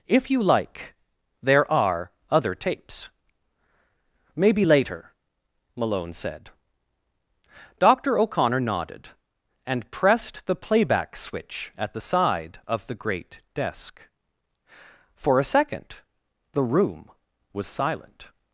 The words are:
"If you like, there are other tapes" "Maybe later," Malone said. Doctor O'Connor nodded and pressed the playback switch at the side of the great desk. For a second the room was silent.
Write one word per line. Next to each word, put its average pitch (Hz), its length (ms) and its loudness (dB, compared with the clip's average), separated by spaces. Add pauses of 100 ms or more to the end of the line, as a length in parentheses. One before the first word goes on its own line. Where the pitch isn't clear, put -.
"If 254 240 2
you 254 120 2
like, 131 520 0 (480)
there 139 280 4
are 92 400 0 (200)
other 110 240 2
tapes" - 560 -8 (1200)
"Maybe 196 300 2
later," 139 500 2 (640)
Malone 98 380 -2
said. 80 380 -10 (1300)
Doctor 226 380 4
O'Connor 131 440 0
nodded 98 480 -6 (560)
and 127 260 -6
pressed - 540 -2
the 185 100 -2
playback 131 640 0
switch - 580 -12
at 107 200 -8
the 110 80 -10
side 104 680 -2
of 113 200 -4
the 120 80 -8
great - 460 -8 (140)
desk. - 540 -8 (1040)
For 135 240 2
a 139 100 0
second - 500 -2 (520)
the 143 120 -2
room 117 460 -2 (440)
was 101 160 -8
silent. - 600 -8 (240)